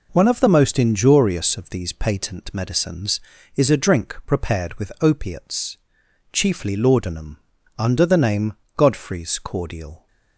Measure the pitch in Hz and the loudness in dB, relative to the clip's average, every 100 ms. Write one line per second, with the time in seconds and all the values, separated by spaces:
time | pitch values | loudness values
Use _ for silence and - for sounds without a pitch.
0 | _ 170 208 247 240 160 135 - 117 104 | _ 2 2 4 4 6 4 2 0 4
1 | 120 143 110 87 - - 90 95 87 - | 6 6 4 0 -4 -6 -8 -8 -8 -4
2 | 110 98 - 90 - 98 92 90 87 85 | -2 -2 -6 -12 -10 -10 -6 -6 -8 -8
3 | 104 - - _ _ - 127 147 196 147 | -6 -8 -8 _ _ -2 2 2 4 2
4 | - - - 143 - 95 87 - - - | 0 -14 -4 -4 -2 -2 -4 -8 -10 0
5 | 160 143 98 80 _ - - - _ _ | 2 2 -4 -10 _ -10 -10 -14 _ _
6 | _ _ _ - 202 - 104 98 123 127 | _ _ _ -2 -2 -2 -4 0 2 2
7 | 98 80 78 76 _ _ _ - 110 123 | 0 -10 -12 -16 _ _ _ -4 0 2
8 | 170 180 120 104 107 - _ - 143 - | 4 4 2 0 -2 -6 _ 2 2 2
9 | - 90 80 - - 95 85 82 76 80 | -10 -10 -8 -10 -8 -8 -8 -10 -14 -18
10 | _ _ _ | _ _ _